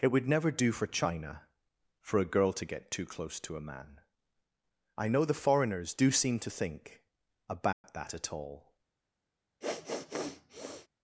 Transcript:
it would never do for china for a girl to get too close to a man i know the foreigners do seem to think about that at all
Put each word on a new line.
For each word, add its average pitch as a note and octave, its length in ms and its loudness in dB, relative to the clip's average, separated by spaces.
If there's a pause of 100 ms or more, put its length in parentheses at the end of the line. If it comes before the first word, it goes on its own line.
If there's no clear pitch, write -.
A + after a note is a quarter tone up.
it C3 100 6
would B2 160 4
never D#3 220 4
do B2 220 4
for A2 160 0
china D#2 560 -4 (560)
for - 200 2
a F#2+ 60 4
girl F#2+ 280 4
to - 120 -6
get - 240 -10
too - 160 -4
close - 360 -8
to D#2+ 160 -8
a D2+ 40 -6
man C#2+ 400 -12 (960)
i G#2+ 120 0
know C#3+ 160 4
the D3 80 0
foreigners A#2 600 2
do C3 200 6
seem B2 300 2
to - 100 -6
think - 520 -6 (460)
about - 460 -2
that - 180 -8
at - 180 -8
all D2 440 -12 (2250)